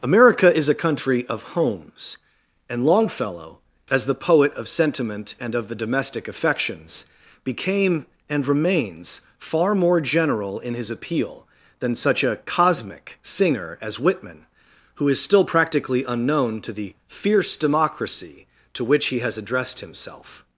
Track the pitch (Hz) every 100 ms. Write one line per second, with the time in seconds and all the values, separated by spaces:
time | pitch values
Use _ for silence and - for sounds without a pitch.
0 | 123 196 247 - 180 165 143 147 165 139
1 | 135 123 123 110 - 175 143 95 73 -
2 | - - _ _ _ _ _ 120 135 196
3 | 220 - 107 85 80 73 _ _ _ 135
4 | 123 131 - 160 143 - 113 - 156 139
5 | 117 104 104 - 120 117 104 113 113 131
6 | 131 120 107 - 160 139 - 87 80 -
7 | - _ - _ - 123 190 196 190 165
8 | - _ _ 147 135 143 165 190 107 80
9 | - - _ _ - 160 185 208 175 175
10 | 131 151 160 110 101 104 123 120 117 110
11 | - 165 98 71 _ _ _ _ 120 117
12 | 147 127 131 107 - - 180 156 107 76
13 | - - - - 185 120 82 85 110 107
14 | 151 185 92 76 _ _ _ _ _ -
15 | 143 131 - 202 175 165 160 147 117 127
16 | 131 120 123 151 120 110 - 104 101 -
17 | _ - 202 214 - - 151 151 156 -
18 | 104 - 85 71 - _ _ - 120 147
19 | - 123 120 107 104 127 123 - - 101
20 | - - - - _